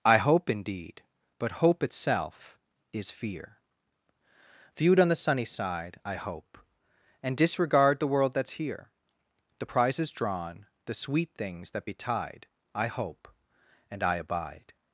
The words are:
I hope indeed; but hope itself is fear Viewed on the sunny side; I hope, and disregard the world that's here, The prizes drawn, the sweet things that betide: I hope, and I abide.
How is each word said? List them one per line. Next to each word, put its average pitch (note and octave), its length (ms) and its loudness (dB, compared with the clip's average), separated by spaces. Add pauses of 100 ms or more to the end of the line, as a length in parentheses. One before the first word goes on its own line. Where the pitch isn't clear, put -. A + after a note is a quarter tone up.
I A2+ 140 8
hope D3 320 4
indeed; G2 540 -6 (340)
but - 260 -4
hope E3+ 200 4
itself - 720 -4 (340)
is G#2+ 200 -6
fear G#2 460 -10 (1160)
Viewed F3+ 240 4
on F3+ 100 6
the E3+ 60 2
sunny C3+ 300 0
side; F2+ 600 -6
I G2 80 -6
hope, F2 420 -10 (680)
and C3 140 -4
disregard C#3+ 640 4
the D3 80 0
world C3+ 240 2
that's C3 200 -4
here, C#3+ 400 -8 (680)
The - 80 -6
prizes C3+ 480 0
drawn, F2+ 560 -6 (180)
the A#2 80 -6
sweet D3+ 420 -2
things F2 360 -8
that - 160 -6
betide: G2+ 640 -6 (280)
I A2 120 0
hope, G#2 420 -8 (600)
and G2 140 -6
I F2 140 2
abide. E2 560 -8 (200)